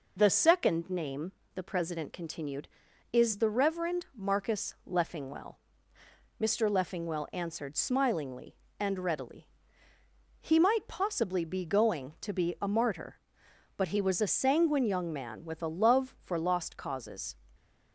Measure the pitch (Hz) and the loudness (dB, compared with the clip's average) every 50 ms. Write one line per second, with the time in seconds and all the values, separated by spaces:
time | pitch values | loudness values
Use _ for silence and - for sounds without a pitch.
0 | _ _ _ 180 208 202 - - - 311 359 359 - 214 165 165 165 180 185 180 | _ _ _ 4 6 6 6 6 6 6 6 6 4 2 2 2 -2 -2 -2 -2
1 | 160 139 135 139 156 190 _ _ _ _ _ 190 185 - - 180 170 165 175 165 | -2 -2 -4 -4 -6 -8 _ _ _ _ _ -10 -8 -2 -2 -2 -2 -2 -4 -6
2 | 156 - - - 170 156 - - 156 143 139 139 156 _ _ _ _ _ _ _ | -6 -8 -8 -10 -8 -8 -6 -6 -6 -4 -4 -6 -8 _ _ _ _ _ _ _
3 | _ _ - 240 233 226 208 202 233 214 208 240 277 320 320 339 330 339 349 359 | _ _ 4 4 4 4 2 0 0 0 2 2 2 2 2 0 -4 -2 -2 -4
4 | - - _ 226 190 196 196 202 - - 214 - - - - _ _ - 180 175 | -6 -8 _ -6 -2 0 0 0 0 -2 -4 -2 -4 -10 -12 _ _ -2 0 0
5 | 160 - - 160 139 131 139 - - - - _ _ _ _ _ _ _ _ - | 0 0 -4 -8 -8 -8 -8 -10 -12 -12 -16 _ _ _ _ _ _ _ _ -20
6 | - - - _ _ _ _ _ 220 214 - - 226 208 208 185 185 - - 170 | -20 -20 -20 _ _ _ _ _ -2 -2 0 2 2 2 2 2 0 0 -4 -6
7 | 170 170 160 151 151 - - 180 175 170 - - 151 139 147 - - - 247 262 | -4 -4 -2 -4 -4 -4 -4 -4 -4 -4 -6 -6 -10 -6 -4 -4 -2 0 2 2
8 | 269 254 202 165 147 131 127 127 - 135 - _ _ _ _ _ 208 202 196 185 | 2 2 2 0 -2 -4 -8 -10 -12 -14 -18 _ _ _ _ _ -2 -2 -2 0
9 | 180 180 160 139 127 - - - - _ _ _ _ _ _ _ - - _ _ | 0 -2 0 -2 -4 -12 -12 -20 -20 _ _ _ _ _ _ _ -20 -20 _ _
10 | _ _ _ _ _ _ - _ - - 320 320 330 392 453 453 453 - - - | _ _ _ _ _ _ -20 _ 0 2 4 6 6 4 4 0 -2 -6 -4 -4
11 | 381 427 - - 226 175 185 185 170 160 175 185 180 156 190 202 226 226 180 147 | -4 -4 0 -2 -2 0 0 -2 -2 -2 -4 -4 -2 2 2 4 4 4 2 -2
12 | 131 170 160 _ - - 185 190 175 170 175 - - 196 202 220 240 233 185 - | -6 -10 -12 _ -8 -6 -2 0 0 -2 -2 -2 -4 -2 0 2 2 0 -2 -4
13 | - - - _ _ _ _ _ _ - - _ _ _ _ - 190 160 175 208 | -10 -12 -14 _ _ _ _ _ _ -20 -20 _ _ _ _ -4 -4 0 0 0
14 | 190 190 185 180 220 185 - - - 262 285 330 339 302 294 277 254 214 196 180 | 2 2 2 2 0 0 0 2 2 2 4 4 2 2 2 2 2 2 0 0
15 | 175 170 156 139 127 117 113 101 - 160 160 - 170 160 160 175 214 226 247 262 | -2 -2 -4 -4 -6 -8 -10 -10 -8 -8 -6 -4 -4 -4 0 4 6 6 6 4
16 | 262 254 - - - - 185 165 160 180 180 175 175 - - - - 165 135 131 | 2 -2 -14 -20 -6 -4 -2 0 2 0 0 0 -2 -6 -12 -10 -6 -6 -6 -6
17 | 117 107 101 95 - - - - - - - _ _ _ _ _ _ _ | -6 -10 -12 -10 -10 -12 -12 -16 -20 -20 -20 _ _ _ _ _ _ _